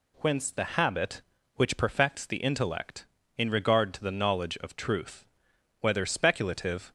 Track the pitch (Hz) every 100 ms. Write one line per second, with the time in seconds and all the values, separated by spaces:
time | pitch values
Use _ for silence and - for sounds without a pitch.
0 | _ _ 156 139 - - 92 - 156 87
1 | 92 - _ _ _ - 123 - 110 -
2 | 139 - - 107 135 139 104 76 - -
3 | - _ _ - 113 107 98 113 104 -
4 | 101 98 101 95 85 - - - - 98
5 | 76 - _ _ _ _ _ _ 113 104
6 | 92 - 160 - 98 85 92 87 -